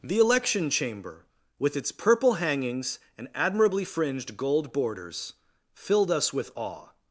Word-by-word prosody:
The 190 - -3
election 225 - +4
chamber, 105 -8 -3 0.3
with 145 +1 0
its 140 - -2
purple 235 +3 +4
hangings 135 - -2 0.2
and - - -11
admirably 195 0 +2
fringed 135 - -4
gold 140 +1 0
borders, 95 - -4 0.4
filled 200 -1 +2
us 175 - +2
with - - -5
awe. - - -9
155 Hz, 135 wpm, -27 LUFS, 130-205 Hz, 0.4 s, election